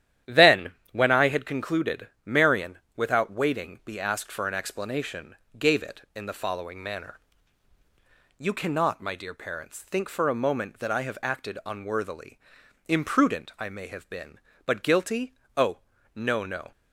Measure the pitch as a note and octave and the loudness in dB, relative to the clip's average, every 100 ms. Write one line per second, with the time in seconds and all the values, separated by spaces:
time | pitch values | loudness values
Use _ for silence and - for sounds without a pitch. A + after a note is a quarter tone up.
0 | _ _ - B2 E3+ G2+ F2 _ _ A2 | _ _ 2 8 10 8 0 _ _ 2
1 | B2+ B2+ C#3 C#3+ - C#3 - D#3+ C#3 E2 | 6 6 4 2 -4 -6 -2 -2 -2 -4
2 | - _ - C#3 D#3 A#2 F2 - _ - | -10 _ -2 4 4 4 -2 -12 _ -4
3 | A2+ A#2+ A2 G2+ D3 A#2+ E2 F2 - G#2 | 0 2 0 0 0 0 -8 -12 -12 -6
4 | G2+ G#2 - - G2 F#2+ - - G2+ C3+ | -4 -4 -6 -4 -4 -4 -6 -8 -6 -6
5 | - F2+ D#2 F#2+ _ A2 D3+ D3 - - | -6 -10 -14 -20 _ 2 2 4 -2 -14
6 | - G#2+ G2+ - G2+ F#2 E2+ F#2 F#2+ G2 | -16 -10 -10 -4 -4 -4 -6 -10 -8 -8
7 | E2+ - _ _ _ _ _ _ _ _ | -10 -18 _ _ _ _ _ _ _ _
8 | _ _ _ _ D#3 G3+ F3+ C#3+ E3 - | _ _ _ _ -6 -4 -2 0 0 -2
9 | G2 F#2 F#2+ F2+ - E2 - - - F#3+ | -8 -8 -10 -12 -10 -10 -12 -18 -6 -4
10 | F#3+ - D#3 A#2 C3+ C3+ G2+ - A2 A2+ | -4 0 0 2 0 0 -4 -6 -2 -2
11 | C3 A2 C3 C3 G#2+ G2 G#2+ G2+ G2+ A2 | -2 -6 -6 -6 -8 -10 -10 -10 -4 -2
12 | G2 E2 - _ _ - _ _ - D#3+ | -2 -10 -14 _ _ -20 _ _ -2 -2
13 | D3 - C#4 F#2 C2 - G#2 G2 F2+ F#2+ | 2 4 4 2 -6 -12 -10 -10 -12 -14
14 | - F#2 D2+ - _ _ - A2+ - F3 | -10 -12 -12 -18 _ _ -4 -2 4 4
15 | - A3+ B3+ _ _ - A#2 F2 _ _ | 2 -6 -6 _ _ 0 0 0 _ _
16 | _ G#2 A#2+ A#2 F#2+ F#2 - _ _ | _ -6 -2 -2 -2 -8 -10 _ _